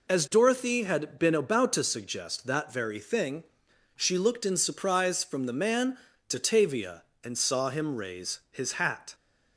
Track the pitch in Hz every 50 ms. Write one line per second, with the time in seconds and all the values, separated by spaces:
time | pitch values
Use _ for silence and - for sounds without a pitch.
0 | _ - 185 180 151 - - 220 240 262 254 254 - 247 240 240 220 180 170 147
1 | 151 151 - - 170 165 160 151 139 - 214 233 262 - - 160 135 - - 120
2 | 101 - - 98 85 85 - - - 120 131 147 147 - - 127 117 110 107 104
3 | - - 233 226 175 135 139 160 - _ _ _ _ _ _ _ _ _ _ -
4 | - - 180 180 185 233 240 240 - 196 185 165 - - 147 - - 196 180 185
5 | 185 180 175 - - - - 135 127 123 117 139 190 220 226 240 254 262 262 -
6 | - _ _ _ _ _ - 127 - - 226 226 208 165 139 117 98 90 87 82
7 | _ _ _ _ - 117 123 - - - 135 127 131 135 131 156 156 151 139 113
8 | 101 92 90 90 90 - - - _ _ _ - 131 123 - - 180 156 113 -
9 | - - - _ _ _ _ _ _ _ _